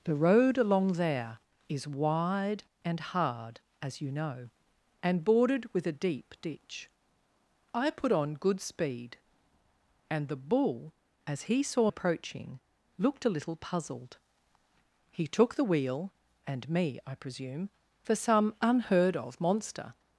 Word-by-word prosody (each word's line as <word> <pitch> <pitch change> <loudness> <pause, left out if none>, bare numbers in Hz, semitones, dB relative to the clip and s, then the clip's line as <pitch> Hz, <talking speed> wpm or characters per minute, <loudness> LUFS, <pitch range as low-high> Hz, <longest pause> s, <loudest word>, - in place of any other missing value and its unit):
"'The 160 -4 0
road 220 - +6
along 195 -5 +4
there 135 -10 -1 0.3
is 145 -2 -5
wide 170 +8 0 0.2
and 170 -1 -2
hard, 125 -9 -3 0.2
as 135 +1 -8
you 145 -3 -5
know, 135 -5 -6 0.5
and 180 -1 +1
bordered 245 +4 +4
with 185 -2 -1
a 170 - 0
deep 155 -2 -4
ditch. - - -10 0.8
I 275 +6 +1
put 275 -5 -2
on 150 -4 +2
good 190 +7 0
speed; 120 -8 -5 0.9
and 150 -1 -2
the 150 - -4
bull, 155 - 0 0.4
as 145 -2 -5
he 240 +5 +2
saw 235 -6 +3
approaching, 170 -9 -3 0.4
looked 265 +7 0
a 240 - +4
little 165 -2 -5
puzzled. 140 -7 -7 0.9
He 165 - -3
took 220 - +4
the 295 - +2
wheel 155 - 0 0.3
and 135 -2 -7
me, 165 -4 0
I 135 - -9
presume, 135 +7 -9 0.3
for 225 - +2
some 215 -1 +4
unheard 205 -7 +4
of 130 -5 -8
monster. 190 +5 -1
170 Hz, 135 wpm, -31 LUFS, 140-210 Hz, 0.9 s, road